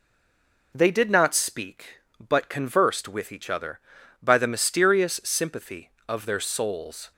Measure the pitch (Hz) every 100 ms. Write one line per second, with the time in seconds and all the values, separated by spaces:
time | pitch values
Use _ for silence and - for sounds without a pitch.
0 | _ _ _ _ _ _ _ 135 175 190
1 | 226 190 156 - - - 95 - - -
2 | _ _ 113 143 - 143 135 190 165 -
3 | - 101 - 101 - 87 82 76 _ -
4 | - _ 120 123 120 117 - 175 190 196
5 | 180 - - - 165 - - 90 - _
6 | - 113 104 101 - - 107 90 78 -
7 | -